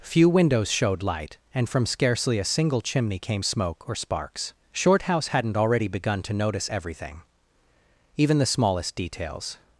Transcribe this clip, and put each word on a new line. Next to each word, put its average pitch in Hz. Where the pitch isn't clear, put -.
Few 165
windows 160
showed 95
light, 82
and 123
from 127
scarcely 123
a 98
single 147
chimney 107
came 98
smoke 90
or 117
sparks. -
Shorthouse 180
hadn't 117
already 110
begun 98
to 107
notice 104
everything, 82
even 151
the 131
smallest 95
details. -